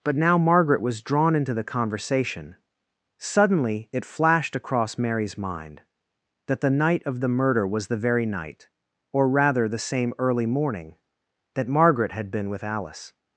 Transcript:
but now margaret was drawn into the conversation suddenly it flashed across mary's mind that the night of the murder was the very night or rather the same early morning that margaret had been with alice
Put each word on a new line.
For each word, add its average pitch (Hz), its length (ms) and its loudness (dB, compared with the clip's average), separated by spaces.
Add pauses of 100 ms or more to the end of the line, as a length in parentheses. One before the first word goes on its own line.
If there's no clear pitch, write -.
but 143 120 0
now 170 220 4
margaret 165 440 4
was 113 200 -2
drawn 156 340 2
into 135 180 0
the 110 100 -2
conversation 107 920 -4 (640)
suddenly 143 760 2
it 131 120 -2
flashed 160 520 0
across 120 420 -2
mary's 113 400 -2
mind 80 440 -8 (640)
that 131 140 -2
the 139 100 2
night 156 340 2
of 127 160 -4
the 131 80 0
murder 123 380 2
was 101 220 -4
the 117 80 -2
very 120 280 0
night 85 440 -8 (420)
or 135 180 2
rather 135 380 4
the 110 120 -4
same 120 400 -4
early 123 280 0
morning 113 500 -4 (600)
that 120 120 -2
margaret 139 440 4
had 101 180 -6
been 101 200 -4
with 101 120 -6
alice 107 520 -8 (240)